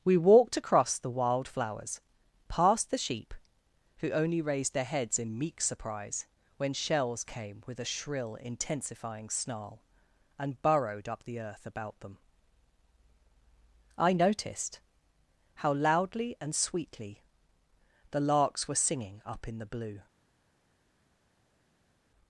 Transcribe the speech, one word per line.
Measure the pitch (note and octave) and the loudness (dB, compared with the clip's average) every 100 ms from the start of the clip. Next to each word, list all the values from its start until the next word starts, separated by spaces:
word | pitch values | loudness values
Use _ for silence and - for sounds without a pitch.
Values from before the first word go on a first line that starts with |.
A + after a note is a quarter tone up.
We | F#3 F#3 | 6 6
walked | E3+ A3+ A#3+ - | 10 10 10 -2
across | - E3 B2+ - | 4 4 4 -2
the | C3 | -4
wild | B2 B2 B2 C3 | 0 0 0 -2
flowers, | - A2+ G#2+ - - _ _ _ _ _ | -4 -4 -6 -10 -14 _ _ _ _ _
past | - F3+ A3 - | 4 4 4 0
the | C4 | -4
sheep, | - A2+ - - _ _ _ _ _ _ | -2 -6 -8 -16 _ _ _ _ _ _
who | A#2+ | -2
only | D3+ D#3+ E3+ | 0 2 0
raised | D3+ C#3 C3 | 0 -2 -2
their | C#3 B2 | -2 -2
heads | D3 A#2 - | -2 -2 -2
in | A2+ A2 | -4 -4
meek | D#3+ - | -4 -2
surprise | - B2 A2+ G#2+ G#2 - - _ _ _ | -4 -4 -8 -8 -8 -10 -12 _ _ _
when | C#3 | -4
shells | C#3 - D#3 B2+ A#2 | -2 0 2 2 -4
came | - B2 G#2+ G2+ A#2+ | -8 -10 -10 -12 -12
with | B2 | -8
a | A#2 | -6
shrill, | - - C#3 A#2 A2 | -6 -6 -4 -4 -8
intensifying | B2 A#2+ - D3 - - A#2 A2 A2 | -10 -8 -4 -4 -6 -10 -10 -8 -8
snarl | - - A2 G#2 A2 _ _ _ _ _ - | -6 -6 -8 -10 -14 _ _ _ _ _ -8
and | C#3 B2+ | -6 0
burrowed | D#3 D#3 A2+ G#2 A2 | 4 4 2 -6 -8
up | A2+ | -10
the | - A#2 | -8 -8
earth | A2 G2+ A2+ | -10 -12 -12
about | A2+ G#2+ _ | -8 -10 _
them. | G2+ G2 _ _ _ _ _ _ _ _ _ _ _ _ _ _ - _ _ - | -16 -16 _ _ _ _ _ _ _ _ _ _ _ _ _ _ -20 _ _ 0
I | E3+ | 2
noticed | F3+ F3+ G#3+ - - - - _ _ _ _ _ _ _ - | 6 4 2 -6 -8 -10 -10 _ _ _ _ _ _ _ -2
how | D3+ | 0
loudly | C#3+ D3+ E3 F#3+ A3+ A#3+ - | 2 4 4 0 -4 -8 -6
and | D3 | -6
sweetly | - - F3+ - - G#2 G2+ _ _ _ _ _ _ _ _ _ | -4 -2 -4 -6 -12 -14 -14 _ _ _ _ _ _ _ _ _
the | D3 | -2
larks | C#3+ D3 C#3 - - | 2 4 4 0 -4
were | C#3 | -2
singing | - C#3+ G2+ G2+ - | 0 -2 -6 -12 -12
up | A2+ - | -10 -8
in | A2+ | -10
the | G#2+ | -8
blue. | A#2+ A2 G2+ - _ _ _ _ _ _ _ _ _ _ _ _ _ _ _ _ _ _ _ _ _ | -8 -8 -10 -18 _ _ _ _ _ _ _ _ _ _ _ _ _ _ _ _ _ _ _ _ _